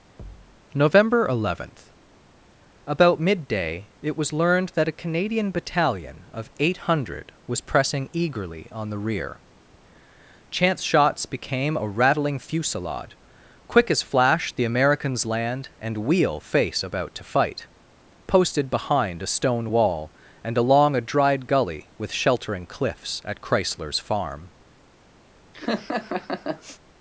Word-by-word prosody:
November 205 +11 +6
eleventh, 110 -5 -4 0.9
about 175 +4 +5
midday, 110 - -1
it 150 0 -3
was 155 -1 -2
learned 180 +3 +3
that 160 -1 +2
a 160 - -8
Canadian 195 +5 -1
battalion 160 - -2
of 110 0 -11
eight 175 +5 +2
hundred 160 -8 -2
was 120 - -1
pressing 135 -1 0
eagerly 105 - -5
on 110 -1 -8
the 105 - -6
rear. 105 -2 -5 1.1
Chance 180 +1 +2
shots 150 -2 +4
became 135 +3 -3
a 105 - -3
rattling 135 +6 +2
fusillade. 160 +3 -4 0.5
Quick 240 0 +5
as - - +3
flash 130 +5 +3
the 125 - -1
Americans 130 +1 +2
land 115 +4 -3
and 110 0 -6
wheel 150 - +1
face - - +1
about - - -6
to - - -10
fight, - - -1 0.6
posted 175 -7 +3
behind 95 -8 -1
a - - -6
stone 120 -4 0
wall 110 -9 +1 0.3
and 115 +1 -6
along 135 +4 +5
a 125 - +1
dried 140 +1 +2
gully 120 - 0
with - - -7
sheltering 95 -5 0
cliffs - - -4
at - - -7
Chrysler's - - -1
Farm. 75 +6 -5
135 Hz, 120 wpm, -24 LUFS, 115-160 Hz, 1.1 s, November